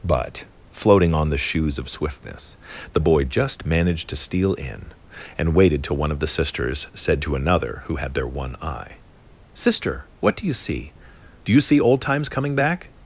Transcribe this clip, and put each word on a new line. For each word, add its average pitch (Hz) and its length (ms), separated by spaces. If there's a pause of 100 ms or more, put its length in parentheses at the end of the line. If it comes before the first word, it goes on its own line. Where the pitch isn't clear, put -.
But, - 420 (240)
floating 95 440
on 78 160
the 73 80
Shoes 78 400
of 64 120
Swiftness, - 680 (360)
the - 60
boy 78 240
just - 420
managed 82 440
to - 60
steal 95 400
in, 58 380 (440)
and 80 180
waited 82 280
till - 140
one 76 140
of 73 80
the 76 80
sisters - 680
said 76 300
to 73 120
another, 67 500
who 80 120
had 67 160
their 67 140
one 65 340
eye: - 360 (560)
"Sister, - 540 (120)
what - 160
do - 120
you 147 60
see? - 400 (500)
do - 80
you 127 80
see 147 200
old 131 220
times 143 280
coming 139 260
back?" 151 360 (140)